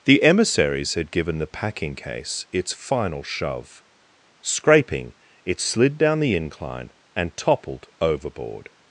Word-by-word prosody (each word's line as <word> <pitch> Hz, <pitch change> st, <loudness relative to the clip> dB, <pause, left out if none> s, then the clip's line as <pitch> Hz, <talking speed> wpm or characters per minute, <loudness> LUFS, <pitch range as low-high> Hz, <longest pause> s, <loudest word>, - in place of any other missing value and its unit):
The 135 Hz, +1 st, +8 dB
emissaries 150 Hz, -, +4 dB
had 80 Hz, -2 st, -4 dB
given 85 Hz, -1 st, -2 dB
the 80 Hz, -, -6 dB
packing 80 Hz, -9 st, -6 dB
case -, -, -7 dB
its -, -, -2 dB
final 70 Hz, -, -3 dB
shove. 60 Hz, -2 st, -7 dB, 0.6 s
Scraping, 130 Hz, -, +3 dB, 0.3 s
it -, -, -3 dB
slid 135 Hz, +6 st, +2 dB
down 155 Hz, 0 st, +4 dB
the 140 Hz, -8 st, +2 dB
incline 65 Hz, -6 st, -7 dB, 0.2 s
and 85 Hz, -1 st, -3 dB
toppled 65 Hz, -2 st, -1 dB
overboard. -, -, -4 dB
85 Hz, 130 wpm, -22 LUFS, -, 0.6 s, The